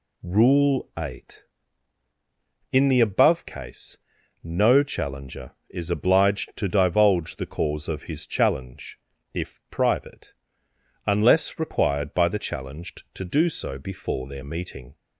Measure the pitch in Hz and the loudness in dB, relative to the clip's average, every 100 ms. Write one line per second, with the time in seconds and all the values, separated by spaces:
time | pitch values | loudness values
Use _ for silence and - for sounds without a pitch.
0 | _ _ 90 95 120 139 143 135 - - | _ _ 0 4 6 6 4 0 -4 -6
1 | 76 62 - - _ _ _ _ _ _ | -6 -6 -16 -20 _ _ _ _ _ _
2 | _ _ _ _ _ _ _ 131 139 127 | _ _ _ _ _ _ _ 2 4 4
3 | 110 98 143 170 - - 62 - - - | 2 4 4 4 -6 -12 -10 -12 -16 -16
4 | _ _ _ _ 85 87 107 135 143 - | _ _ _ _ -6 2 4 4 2 -4
5 | 73 69 67 71 64 _ _ 92 82 80 | -4 -6 -10 -12 -14 _ _ -8 -4 0
6 | 90 92 98 101 - - 98 98 92 95 | 4 4 4 0 -8 -4 -2 2 2 4
7 | 107 90 80 - - - 78 76 78 78 | 4 4 -2 -8 -8 -2 -2 -2 -4 -6
8 | - 78 - - 113 76 64 64 - - | -6 -8 -8 0 0 0 -8 -16 -18 -20
9 | _ _ _ 90 82 _ _ - 123 85 | _ _ _ -6 -6 _ _ 0 0 0
10 | - - - _ _ _ _ _ _ _ | -6 -18 -20 _ _ _ _ _ _ _
11 | - 104 110 160 - - 160 - 80 71 | -2 2 4 4 0 -6 -4 0 0 0
12 | 76 - 87 101 - 71 67 73 87 - | -2 0 0 0 -6 -8 -8 -10 -12 -14
13 | _ - 90 143 170 - 71 67 98 95 | _ -10 -2 0 0 -2 -6 -6 -8 -8
14 | - 67 65 67 67 85 90 - 62 - | -4 -4 -4 -8 -6 -6 -6 -10 -14 -20
15 | _ | _